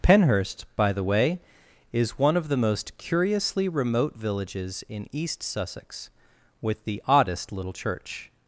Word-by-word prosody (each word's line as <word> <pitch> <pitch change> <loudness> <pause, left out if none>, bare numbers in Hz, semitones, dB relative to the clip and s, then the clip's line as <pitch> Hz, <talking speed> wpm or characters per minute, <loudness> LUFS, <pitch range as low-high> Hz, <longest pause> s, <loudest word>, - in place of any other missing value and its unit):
Penhurst, 155 - +5
by 105 -2 +3
the 100 0 -3
way, 105 - +3 0.5
is 115 -1 0
one 145 +5 +5
of 165 -3 -1
the 140 -2 +1
most 110 -4 0
curiously 195 +2 +1
remote 135 -4 0
villages 100 -3 -5
in 105 -1 -8
east 155 +4 -4
Sussex, - - -6 0.5
with 110 0 -3
the 105 -2 -4
oddest 130 -11 +4
little 95 -2 -6
church. - - -6
115 Hz, 140 wpm, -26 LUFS, 100-155 Hz, 0.5 s, Penhurst